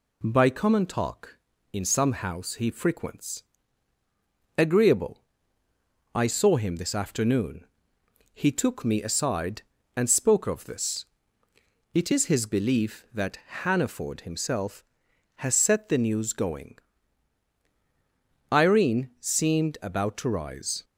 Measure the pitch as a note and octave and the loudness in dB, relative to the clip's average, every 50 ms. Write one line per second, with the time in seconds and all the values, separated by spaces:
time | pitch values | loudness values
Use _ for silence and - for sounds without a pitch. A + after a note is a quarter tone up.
0 | _ _ _ _ - A2+ A2+ C3 B2+ C3+ C3 - - G#3+ A3 G#3+ F#3 - - B2 | _ _ _ _ -4 2 4 6 6 6 4 2 2 2 4 2 0 -2 -2 -4
1 | F#2 C2 - _ - - - _ _ _ _ _ _ _ - G2+ F#2 - - C3+ | -4 -4 -6 _ -20 -20 -20 _ _ _ _ _ _ _ -8 -6 -2 0 0 2
2 | C#3 C#3 A#2 - - F#2+ F2+ F2+ F2+ - - - A2+ A#2 - - - F3 E3 - | 2 2 0 -2 -6 -6 -8 -8 -10 -12 -6 -4 -4 -4 -4 0 -2 -2 -2 -2
3 | - E2 - - - - - - _ _ _ _ _ _ _ _ _ _ _ _ | -10 -12 -12 -12 -12 -12 -12 -12 _ _ _ _ _ _ _ _ _ _ _ _
4 | _ _ _ _ _ _ _ _ _ _ _ - E3 D#3 E3 G#3 A3+ F#3+ C3 G2+ | _ _ _ _ _ _ _ _ _ _ _ 0 0 4 4 4 6 6 4 4
5 | - - - _ _ _ _ _ _ _ _ _ _ _ _ _ _ _ _ _ | 0 -10 -10 _ _ _ _ _ _ _ _ _ _ _ _ _ _ _ _ _
6 | _ _ _ A#2 A#2+ A#2 - - - G#3 F3 B2+ A2 F#2+ F2 E2+ F2+ - - G#2 | _ _ _ -2 -2 0 0 4 4 4 4 4 0 -2 -4 -4 -6 -4 -4 -4
7 | G2 - - - A2 A#2 C3 C3 G2 C#2+ D2 - - _ _ _ _ _ _ _ | -6 -4 -2 0 2 2 2 2 0 -4 -8 -14 -20 _ _ _ _ _ _ _
8 | _ _ _ _ _ _ _ - - D3 C#3+ - - B3+ B3 - - A#2 G#2+ G#2 | _ _ _ _ _ _ _ 0 0 0 2 2 -2 -2 -2 -2 -2 0 0 0
9 | - A2 - - D3+ C#3 G#2 E2 E2 F#2 A2 - _ _ _ _ _ _ _ A#2+ | -2 -2 -4 -2 -2 -2 -2 -2 -4 -4 -6 -8 _ _ _ _ _ _ _ -4
10 | B2 A#2+ - - - A3 G#3+ G3 - G#2+ E2+ - - - - - - - - - | 0 2 0 2 4 4 2 4 2 -4 -6 -6 -8 -14 -10 -8 -6 -6 -6 -8
11 | - _ _ _ _ _ _ _ _ _ _ _ _ _ _ _ _ _ _ E3 | -12 _ _ _ _ _ _ _ _ _ _ _ _ _ _ _ _ _ _ -2
12 | F3 - C#4+ C#4 - - D#3 B2+ A2 A2 A2 G2 G2 A#2+ C3 A#2 G#2+ G#2+ - - | 0 2 0 0 2 2 2 0 0 0 -2 0 0 2 2 2 0 -2 -6 -14
13 | - _ - A2 G2 F#2+ - - _ - - - - F3+ F#3+ F#3 D3 A2 - - | -20 _ -6 -6 -6 -6 -6 -12 _ -16 -14 -6 -2 0 0 0 0 -2 -4 -8
14 | D#2 D2 D2 - - F#2 E2+ - - - C3+ G#2 G2 G#2 - - _ _ _ _ | -8 -8 -8 -10 -10 -10 -8 -6 -4 -4 -2 -2 -2 -4 -8 -12 _ _ _ _
15 | _ _ _ _ _ _ _ - - C3 A#2 - - - G#3+ G#3+ G#3+ - E3 B2+ | _ _ _ _ _ _ _ -8 -4 0 2 2 4 4 2 2 2 0 2 2
16 | A#2 A2 A2 A2 A2 A2 - - A2 F2+ D2+ C#2 - - - - _ _ _ _ | 2 2 0 0 -2 -4 -2 -2 -2 -2 -2 -6 -10 -16 -20 -20 _ _ _ _
17 | _ _ _ _ _ _ _ _ _ _ _ _ _ _ _ _ _ _ _ _ | _ _ _ _ _ _ _ _ _ _ _ _ _ _ _ _ _ _ _ _
18 | _ _ _ _ _ _ _ _ _ _ C3 D3 D#3+ F3+ G3+ A3 G3 C3 A2 A#2+ | _ _ _ _ _ _ _ _ _ _ 2 4 4 6 6 4 4 4 2 0
19 | C3+ B2+ _ _ - - - - D#3+ D#3+ D#3+ D#3+ D#3 D#3 - - - G2+ F2+ G2 | -2 -4 _ _ -8 -4 -2 0 2 2 2 2 0 0 -4 -6 -10 -6 -2 -2
20 | G2+ G#2+ - - - C3 G#2+ F2 D2+ C#2 C2 C2+ - - - - - _ _ | -2 -2 -4 -4 -4 -2 -2 -2 -4 -8 -12 -10 -8 -8 -8 -8 -10 _ _